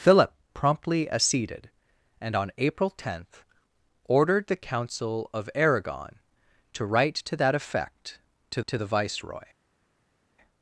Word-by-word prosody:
Philip 190 Hz, +2 st, +8 dB, 0.2 s
promptly 155 Hz, +2 st, +1 dB
acceded 115 Hz, 0 st, +1 dB, 0.5 s
and, 110 Hz, 0 st, -5 dB
on 95 Hz, -1 st, 0 dB
April 150 Hz, +8 st, +1 dB
tenth, 85 Hz, -, -10 dB, 0.6 s
ordered 180 Hz, -, +4 dB
the 190 Hz, -, +1 dB
Council 115 Hz, -6 st, -5 dB
of 110 Hz, -2 st, -6 dB
Aragon 150 Hz, -2 st, +1 dB, 0.6 s
to -, -, -4 dB
write 115 Hz, +8 st, +3 dB
to -, -, -3 dB
that 135 Hz, -4 st, +3 dB
effect 145 Hz, -1 st, -5 dB, 0.3 s
to -, -, -3 dB
to -, -, -3 dB
the 105 Hz, -, -4 dB
viceroy. 105 Hz, 0 st, -3 dB
135 Hz, 120 wpm, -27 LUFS, 110-155 Hz, 0.6 s, Philip